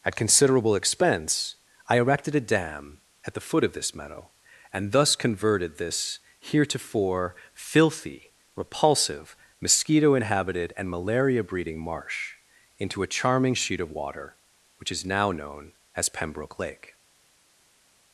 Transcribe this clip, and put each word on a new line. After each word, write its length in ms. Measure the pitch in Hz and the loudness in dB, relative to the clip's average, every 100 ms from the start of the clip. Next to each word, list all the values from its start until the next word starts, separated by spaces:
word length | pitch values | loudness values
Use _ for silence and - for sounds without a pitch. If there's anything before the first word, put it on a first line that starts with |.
At 120 | 95 | -4
considerable 580 | - 113 - 139 131 110 | -2 4 6 6 6 4
expense, 840 | 98 - - 175 95 78 - - - _ _ - | 2 0 2 2 2 0 -4 -4 -10 _ _ 0
I 80 | 120 | 2
erected 360 | 120 139 - | 4 2 0
a 80 | 143 | -2
dam 600 | 110 104 82 73 71 73 _ _ | 0 0 0 -10 -14 -20 _ _
at 80 | - | -12
the 80 | - | -10
foot 240 | - 160 | -2 0
of 80 | 110 | 0
this 200 | - - | -2 -8
meadow, 360 | 80 73 76 - _ _ - - | -8 -14 -16 -18 _ _ -20 -10
and 220 | 95 101 | -6 2
thus 240 | 127 143 - | 4 4 2
converted 600 | 131 101 107 104 85 - | 0 2 2 2 -2 -6
this 420 | 85 - - - _ _ | -6 -4 -6 -10 _ _
heretofore 960 | - 151 147 131 - 113 95 92 90 - - | -2 0 2 -2 -4 -2 0 0 -2 -8 -20
filthy, 760 | - - 151 160 151 76 69 - _ _ | -18 2 4 4 2 -12 -16 -20 _ _
repulsive, 800 | - 90 - 156 143 - 73 76 - - _ | -12 -10 2 4 4 0 -4 -14 -20 -20 _
mosquito 560 | - - - 156 151 | 0 0 4 4 6
inhabited 580 | 135 104 98 92 90 85 - | 4 2 0 0 -2 -4 -6
and 120 | 92 | -6
malaria 540 | 87 92 120 135 123 | -4 -2 2 2 0
breeding 380 | 98 92 82 80 | 0 -4 -6 -8
marsh 540 | 82 80 - - - - _ _ _ _ | -8 -8 -8 -10 -10 -14 _ _ _ _
into 260 | 98 101 | -8 -4
a 40 | 92 | -4
charming 480 | - 127 131 131 | 0 0 2 2
sheet 260 | 123 - 90 | 0 -2 -4
of 100 | 85 | -4
water, 460 | 76 71 69 69 _ _ _ _ _ | -6 -10 -10 -14 _ _ _ _ _
which 140 | - | -8
is 120 | 90 | -6
now 280 | 95 98 104 | -2 0 2
known 400 | 82 73 73 76 _ _ - | 0 -8 -12 -16 _ _ -4
as 140 | - | -4
Pembroke 500 | - 80 76 73 - | -4 -8 -8 -12 -8
Lake. 380 | 85 - - _ _ _ _ _ _ _ _ _ _ _ _ | -8 -8 -20 _ _ _ _ _ _ _ _ _ _ _ _